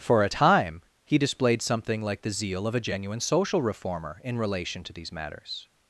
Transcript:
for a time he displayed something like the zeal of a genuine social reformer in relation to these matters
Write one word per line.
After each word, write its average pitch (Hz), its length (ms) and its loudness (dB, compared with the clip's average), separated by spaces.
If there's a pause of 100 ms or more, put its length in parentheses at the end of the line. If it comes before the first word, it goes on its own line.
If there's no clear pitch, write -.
for 113 220 4
a 98 80 2
time 135 540 4 (220)
he 147 140 2
displayed 127 420 2
something 113 420 -2
like 101 200 -4
the 110 80 -2
zeal 98 380 -2
of 113 80 -2
a 123 40 2
genuine 98 380 -4
social 180 440 2
reformer 90 600 -4
in 123 140 -4
relation 92 480 -4
to - 80 -12
these 82 180 -12
matters - 580 -10 (220)